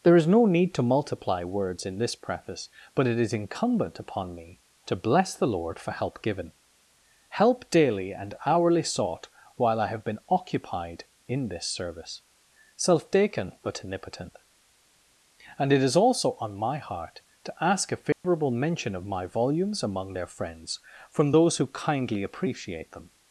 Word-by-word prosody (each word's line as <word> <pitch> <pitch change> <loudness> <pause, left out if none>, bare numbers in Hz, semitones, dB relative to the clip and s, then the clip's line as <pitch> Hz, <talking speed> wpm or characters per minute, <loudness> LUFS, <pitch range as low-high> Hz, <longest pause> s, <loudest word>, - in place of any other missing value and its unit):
There 175 0 +10
is 165 -2 +7
no 225 +6 +8
need 180 -2 +4
to - - +1
multiply 125 -8 0
words 90 0 -4
in 95 -1 -7
this 120 +2 -1
preface, - - -9 0.3
but 140 - +3
it 120 -1 +1
is 120 0 +1
incumbent 220 - -1
upon 90 -2 -7
me 85 +1 -18 0.3
to - - -1
bless - - +2
the - - +1
Lord 85 0 -4
for - - -7
help - - -5
given, - - -5 0.8
help 245 +5 +3
daily 100 - +3
and 100 +1 -11
hourly 170 -1 +5
sought - - -2 0.3
while 115 -2 +2
I 105 - +1
have 110 +2 -7
been 110 -2 -5
occupied 85 - -3 0.2
in 125 -1 -3
this 85 -2 -6
service; 85 -3 -6 0.5
self 170 -4 +3
taken 195 - +2
but - - -6
omnipotent - - -11 1.2
and 140 -1 +1
it 140 -1 +6
is 135 - +3
also 250 +7 +5
on 105 -3 -7
my 110 +3 -2
heart - - -10 0.2
to - - -10
ask 200 0 +2
a - - 0
favourable 155 -1 0
mention 140 - -2
of 90 0 -9
my 95 -2 -5
volumes 150 - 0
among 95 -1 -4
their 90 -2 -6
friends 80 -3 -8 0.3
from 150 -3 +2
those 165 +2 +6
who 145 -4 +1
kindly 125 -7 -2
appreciate 95 - -6
them. - - -18
120 Hz, 165 wpm, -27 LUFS, -, 1.2 s, There